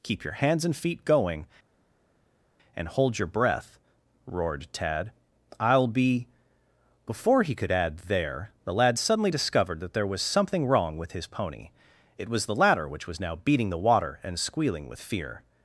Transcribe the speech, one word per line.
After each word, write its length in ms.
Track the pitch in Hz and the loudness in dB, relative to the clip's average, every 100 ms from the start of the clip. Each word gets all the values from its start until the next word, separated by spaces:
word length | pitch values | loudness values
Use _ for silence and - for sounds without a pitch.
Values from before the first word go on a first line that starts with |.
"Keep 200 | - 101 | -4 -4
your 100 | - | -4
hands 320 | - 143 160 | 0 2 2
and 100 | 170 | 0
feet 300 | 147 170 170 | -2 -4 -4
going, 400 | - 196 92 80 - - _ _ _ _ _ _ _ _ _ _ _ - | 2 4 4 -4 -10 -20 _ _ _ _ _ _ _ _ _ _ _ -10
and 140 | 82 | -4
hold 280 | - 135 110 | 2 2 2
your 100 | 87 | -2
breath!" 520 | 107 120 67 - _ _ _ _ _ - | 2 2 0 -6 _ _ _ _ _ -8
roared 420 | 87 85 73 - | -4 -2 -4 -10
Tad. 380 | - 85 78 104 _ _ _ _ - | -6 -2 -2 -6 _ _ _ _ -2
"I'll 300 | 113 131 127 | 4 4 4
be" 400 | 117 127 123 120 _ _ _ _ _ _ _ - | 2 2 0 -4 _ _ _ _ _ _ _ -12
Before 360 | 113 214 262 | -2 2 4
he 140 | 175 110 | 2 -2
could 160 | 87 | 0
add 280 | 92 82 78 | 2 0 -4
"there," 520 | 90 95 78 67 107 _ - | -2 -2 -2 -6 -12 _ -4
the 80 | |
lad 260 | 107 123 120 | 2 4 2
suddenly 320 | - 220 208 | 0 2 2
discovered 540 | 147 - 120 92 80 | 0 2 2 2 -2
that 100 | 87 | -4
there 160 | 110 101 | -2 0
was 140 | 95 | -2
something 440 | - 202 202 185 | 0 0 2 0
wrong 320 | 131 131 82 78 | 2 2 2 -4
with 140 | 85 | -8
his 160 | 90 - | -8 -10
pony. 440 | - 95 60 - _ _ _ _ - | -6 -6 -8 -16 _ _ _ _ -12
It 120 | 113 | -4
was 160 | 113 | -4
the 100 | - | -2
latter 320 | 110 202 127 76 | 2 4 4 -2
which 200 | 73 - | -8 -10
was 120 | 80 | -6
now 160 | 87 | -6
beating 360 | 82 143 143 104 | -2 2 2 2
the 60 | 85 | 2
water 440 | 107 110 78 69 | 4 4 2 -8
and 160 | 92 87 | -8 -6
squealing 480 | - - 151 82 67 | -4 -2 -2 -2 -8
with 140 | - | -14
fear. 420 | - 95 67 58 _ _ | -8 -6 -6 -12 _ _